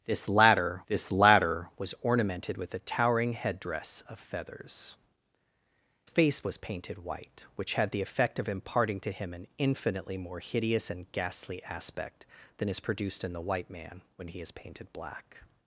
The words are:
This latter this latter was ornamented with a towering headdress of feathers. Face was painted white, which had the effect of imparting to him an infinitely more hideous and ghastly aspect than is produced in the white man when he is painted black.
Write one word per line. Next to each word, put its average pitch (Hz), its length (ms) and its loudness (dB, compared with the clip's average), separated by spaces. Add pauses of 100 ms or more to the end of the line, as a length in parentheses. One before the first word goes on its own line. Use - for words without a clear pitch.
This 107 220 0
latter 98 600 6
this - 240 -2
latter 92 680 6
was - 240 -6
ornamented 107 560 0
with 92 160 -6
a 92 60 -6
towering 120 540 0
headdress 92 760 -4
of 92 100 -14
feathers. - 760 -6 (1080)
Face - 400 2
was 95 140 -2
painted 90 460 -8
white, - 500 -10
which - 200 -4
had 107 180 2
the 101 100 -2
effect - 380 0
of 110 80 -4
imparting 101 540 0
to 104 100 -4
him 90 220 -8
an 87 120 -12 (120)
infinitely 98 600 0
more 90 220 -8
hideous 113 500 0
and 90 220 -8
ghastly 90 520 -4
aspect - 600 -6 (320)
than 104 100 0
is 95 120 -2
produced 101 440 -2
in 87 100 -4
the 85 80 -6
white 92 280 -4
man 85 320 -14 (140)
when 87 140 -10
he 87 120 -10
is 82 100 -8
painted - 400 -16
black. - 520 -12 (240)